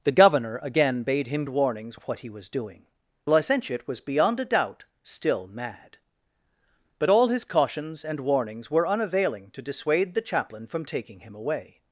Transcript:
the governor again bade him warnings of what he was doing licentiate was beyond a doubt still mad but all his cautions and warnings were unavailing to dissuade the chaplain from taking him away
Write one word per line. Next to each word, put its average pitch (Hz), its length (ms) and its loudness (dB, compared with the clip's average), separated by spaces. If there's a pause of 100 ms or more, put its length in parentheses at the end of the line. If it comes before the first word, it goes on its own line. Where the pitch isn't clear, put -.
the 143 80 2
governor 131 520 4
again 131 400 0
bade 135 240 -2
him 147 200 -4
warnings 123 500 -2
of - 80 -20
what 117 160 -6
he 120 100 -12
was 104 200 -14
doing - 360 -8 (420)
licentiate 156 600 2
was 127 120 -6
beyond 170 380 2
a 262 60 -4
doubt 151 400 -2 (180)
still 107 460 -2
mad 110 500 -12 (1000)
but 151 120 0
all 226 220 6
his 240 160 0
cautions 156 580 0
and 156 160 -6
warnings 123 500 0
were 160 180 2
unavailing 180 640 -2
to - 100 -12
dissuade 160 540 0
the 226 60 0
chaplain 113 460 -4
from 160 180 -6
taking 113 360 -8
him 107 140 -18
away 110 460 -6 (100)